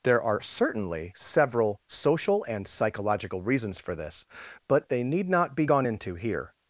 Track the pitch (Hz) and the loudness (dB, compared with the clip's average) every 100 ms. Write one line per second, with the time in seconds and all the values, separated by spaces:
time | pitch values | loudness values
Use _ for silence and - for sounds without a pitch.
0 | 131 120 110 104 - - 277 113 95 82 | 4 4 4 -2 -4 0 0 0 -4 -6
1 | 87 - - 156 139 120 110 101 _ - | -8 -12 0 2 4 4 0 0 _ 0
2 | 147 160 - 202 120 107 95 - 110 104 | 2 2 2 0 0 -6 -4 0 0 0
3 | 104 104 101 95 95 135 113 92 - 80 | -2 -2 -2 -6 0 0 -2 -8 -8 -8
4 | 76 - - - - - - 139 - 123 | -8 -12 -16 -18 -18 -18 2 2 2 -2
5 | 123 165 185 180 131 135 147 143 127 107 | 0 -2 0 0 0 0 2 4 2 -2
6 | - 85 113 82 - _ | -6 -6 -4 -4 -6 _